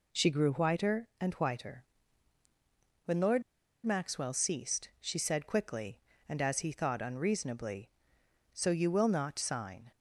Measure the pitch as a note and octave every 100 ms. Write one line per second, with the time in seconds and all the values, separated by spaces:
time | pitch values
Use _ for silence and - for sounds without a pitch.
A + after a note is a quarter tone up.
0 | _ - F3+ C#3+ D3 C3+ D#3+ E3+ G3+ A3
1 | A#3 _ F#3 - C#3+ B2 G#2 B2+ _ _
2 | _ _ _ _ _ _ _ _ _ _
3 | - E3+ F#3+ B3 - _ _ _ A3+ G3
4 | F3+ - C3 B2+ - D3 A#2+ - - _
5 | - D#3+ - D3+ - G#3+ G#3 A#2 G#2+ -
6 | _ _ - D3 C#3 C3+ D#3+ - D3+ A#2
7 | A#2 B2+ F3+ G#3+ C3+ A#2+ A2+ G2 G#2+ _
8 | _ _ _ _ _ - F#3 E3+ F3 F#3
9 | A3+ F3 C#3+ - - B2+ G2+ F#2 A#2 _